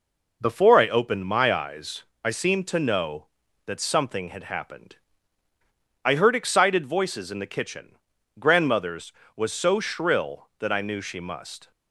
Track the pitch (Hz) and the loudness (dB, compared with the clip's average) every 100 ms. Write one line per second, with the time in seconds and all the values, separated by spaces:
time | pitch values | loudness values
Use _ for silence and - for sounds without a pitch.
0 | _ _ _ _ 117 - 202 226 110 117 | _ _ _ _ -4 4 8 8 8 2
1 | 120 101 95 110 127 87 71 76 76 - | 0 -4 0 2 2 2 -4 -12 -14 -16
2 | _ _ 113 113 180 190 185 175 135 98 | _ _ -6 -2 -2 -2 -2 -2 0 0
3 | 82 76 _ _ _ _ - 98 - 165 | -2 -8 _ _ _ _ -12 -8 -2 -2
4 | 135 101 87 92 87 90 76 65 - - | -2 -6 -8 -12 -10 -10 -10 -18 -20 -20
5 | _ _ _ _ _ _ _ _ _ _ | _ _ _ _ _ _ _ _ _ _
6 | 127 143 214 233 - 190 190 185 131 170 | 0 4 4 4 0 4 4 2 0 -2
7 | 190 - 90 101 98 - 117 - - _ | -2 -6 -8 -8 -6 -6 -8 -10 -16 _
8 | _ _ _ - 131 175 151 110 90 82 | _ _ _ -2 2 4 4 0 0 -10
9 | - _ _ - 110 - 175 208 - - | -14 _ _ -6 -4 0 0 0 -2 -4
10 | 170 123 73 71 _ _ 107 101 101 104 | 0 0 -2 -10 _ _ -4 -2 -4 -6
11 | - 92 87 78 - - - _ _ | -8 -10 -10 -12 -14 -18 -20 _ _